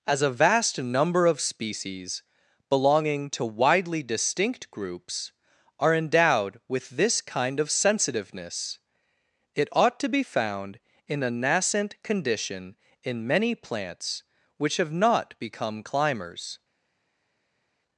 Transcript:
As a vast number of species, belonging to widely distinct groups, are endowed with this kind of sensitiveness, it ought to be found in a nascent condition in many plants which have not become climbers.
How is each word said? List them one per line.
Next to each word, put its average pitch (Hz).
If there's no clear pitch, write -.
As 143
a 143
vast 175
number 156
of 165
species, 95
belonging 143
to -
widely 156
distinct 147
groups, -
are 160
endowed 156
with 127
this 170
kind 135
of 151
sensitiveness, 110
it 147
ought 202
to 285
be 277
found 101
in 147
a 123
nascent 170
condition 104
in 117
many 214
plants -
which 147
have 165
not 196
become 107
climbers. 117